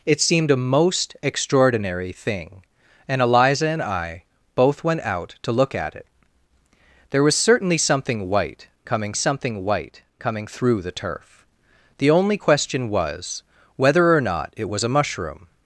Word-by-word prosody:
It 150 Hz, -2 st, +2 dB
seemed 165 Hz, -2 st, +3 dB
a 140 Hz, -, +5 dB
most 140 Hz, +9 st, +1 dB
extraordinary 115 Hz, -10 st, +1 dB
thing, 95 Hz, -2 st, -8 dB, 0.4 s
and 130 Hz, -1 st, -1 dB
Eliza 125 Hz, +5 st, +4 dB
and 155 Hz, 0 st, -2 dB
I 85 Hz, -3 st, -6 dB, 0.3 s
both 135 Hz, +3 st, +3 dB
went 165 Hz, 0 st, -1 dB
out -, -, -6 dB
to 125 Hz, -, -3 dB
look 135 Hz, +3 st, +1 dB
at -, -, -5 dB
it. -, -, -17 dB, 1.0 s
There 140 Hz, -, +2 dB
was 150 Hz, +1 st, +5 dB
certainly 195 Hz, -7 st, +4 dB
something 135 Hz, -10 st, 0 dB
white 100 Hz, -1 st, -3 dB, 0.2 s
coming 105 Hz, -2 st, -4 dB
something 135 Hz, -10 st, -2 dB
white 100 Hz, -2 st, -4 dB, 0.2 s
coming 105 Hz, -2 st, -5 dB
through 120 Hz, -2 st, -1 dB
the 90 Hz, 0 st, -8 dB
turf; -, -, -10 dB, 0.5 s
the 145 Hz, +2 st, +4 dB
only 200 Hz, +5 st, +3 dB
question 145 Hz, -, +1 dB
was, 105 Hz, -, -4 dB, 0.3 s
whether 165 Hz, +6 st, +5 dB
or 160 Hz, -, +5 dB
not 105 Hz, -10 st, -4 dB
it -, -, -5 dB
was 105 Hz, +2 st, -3 dB
a 115 Hz, -, -1 dB
mushroom. 145 Hz, +2 st, -2 dB
130 Hz, 155 wpm, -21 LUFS, 105-150 Hz, 1.0 s, a